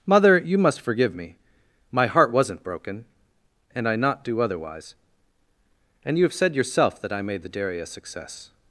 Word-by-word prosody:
Mother, 200 -1 +7
you 180 +2 -1
must 165 -7 +2
forgive 120 +1 -1
me. 85 -1 -14 0.6
My - - +2
heart - - +5
wasn't - - 0
broken, 105 +4 -10 0.7
and 120 -2 -3
I 110 - +1
not 140 +4 -1
do 120 -2 -3
otherwise. 80 -9 -6 1.1
And 150 - -3
you 180 - +4
have 175 - +2
said 180 -2 0
yourself 130 -1 0
that - - -8
I 100 0 -4
made 100 -3 -7
the 90 - -13
dairy 95 -2 -6
a - - -9
success." - - -14
120 Hz, 180 wpm, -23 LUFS, 100-160 Hz, 1.1 s, Mother